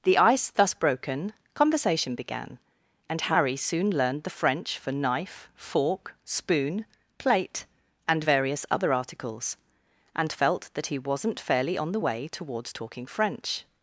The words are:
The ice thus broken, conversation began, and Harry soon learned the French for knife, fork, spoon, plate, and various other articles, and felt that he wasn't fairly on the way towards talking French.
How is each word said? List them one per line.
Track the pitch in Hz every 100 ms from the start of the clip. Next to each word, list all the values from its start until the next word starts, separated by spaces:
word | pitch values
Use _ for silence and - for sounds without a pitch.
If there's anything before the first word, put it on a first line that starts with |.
The | - 185
ice | 190 269 -
thus | - 196
broken, | - 156 127 - 135 196 - _
conversation | - 302 311 - 165 -
began, | 247 - 120 - 123 _ _ _ _ _
and | 160
Harry | - 190 135
soon | 135 - 165 202
learned | 165 127 143
the | 165
French | - 147 135 - -
for | -
knife, | 139 139 127 185 - -
fork, | _ - 160 143 185 - -
spoon, | - - - 160 139 196 220 _ _ _
plate, | 269 202 - - - _ _ _ -
and | 160
various | 156 139 135 143 -
other | - 185
articles, | 127 127 - 123 110 - - _ _ _ _ _
and | - 160
felt | - 143 175 -
that | - -
he | 143
wasn't | 139 139 220 190
fairly | - 127 135 180
on | 151
the | 214
way | 156 113 147
towards | - 151 117 120
talking | - 113 - 127
French. | - 214 143 - - - _